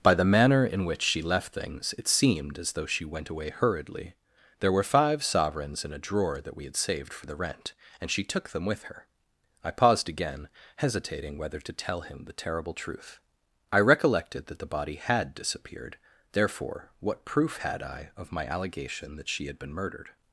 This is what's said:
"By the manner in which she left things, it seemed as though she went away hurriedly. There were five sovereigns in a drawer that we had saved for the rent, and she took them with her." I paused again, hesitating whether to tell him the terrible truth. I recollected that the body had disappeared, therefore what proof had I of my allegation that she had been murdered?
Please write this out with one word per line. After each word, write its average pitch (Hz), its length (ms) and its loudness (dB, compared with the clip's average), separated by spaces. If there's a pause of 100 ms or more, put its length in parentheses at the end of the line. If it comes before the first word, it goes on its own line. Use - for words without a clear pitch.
"By 92 120 10
the 90 100 6
manner 123 400 8
in 98 200 0
which 80 180 -2
she - 180 0
left 87 320 0
things, - 440 -8
it - 100 -4
seemed 76 500 2
as 85 140 -4
though 80 160 -4
she - 180 -4
went 78 240 -8
away 78 220 -6
hurriedly. 87 640 -2 (460)
There 95 120 4
were 98 120 6
five 147 380 4
sovereigns 73 640 0
in 73 80 -8
a 69 60 -10
drawer 90 420 0
that - 160 -10
we 71 80 -10
had 69 120 -10
saved 71 360 -2
for - 140 -14
the 73 100 -8
rent, 82 380 -6 (260)
and - 100 -6
she 98 140 -2
took - 260 -4
them 90 140 -4
with 104 200 -2
her." - 220 -16 (560)
I 85 80 -4
paused 117 380 4
again, 73 400 -6 (280)
hesitating 80 640 -2
whether 76 220 -6
to - 140 -10
tell 87 300 -4
him - 220 -12
the 82 80 -14
terrible 82 420 -4
truth. - 440 -10 (540)
I 101 80 8
recollected 120 680 4
that - 140 -12
the - 60 -6
body 73 280 -4
had 90 400 0
disappeared, - 640 -8 (320)
therefore - 600 0 (100)
what - 240 -4
proof - 340 0
had - 240 -4
I 67 340 -10
of - 140 -12
my 80 160 -4
allegation 76 680 -6
that 71 120 -10
she - 180 -4
had 69 120 -10
been 73 140 -10
murdered? - 380 -8 (220)